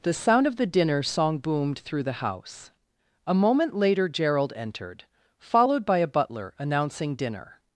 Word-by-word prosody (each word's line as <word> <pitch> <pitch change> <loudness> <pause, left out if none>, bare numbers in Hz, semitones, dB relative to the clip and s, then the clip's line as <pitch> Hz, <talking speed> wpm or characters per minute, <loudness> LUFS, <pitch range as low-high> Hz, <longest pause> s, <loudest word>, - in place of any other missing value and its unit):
The 170 - +1
sound 235 - +4
of 295 - -2
the 250 - 0
dinner 165 -7 +1
song 155 +3 0
boomed 145 -2 -2
through 150 -2 -6
the 135 -1 -4
house. 95 -2 -8 0.6
A 180 - +1
moment 250 - +3
later 195 -2 +2
Gerald 145 -3 0
entered, 110 -5 -11 0.3
followed 245 +2 +3
by 190 -4 +3
a 170 - +2
butler 115 -10 -3
announcing 145 +1 -3
dinner. 115 -7 -8
155 Hz, 165 wpm, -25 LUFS, 140-195 Hz, 0.6 s, sound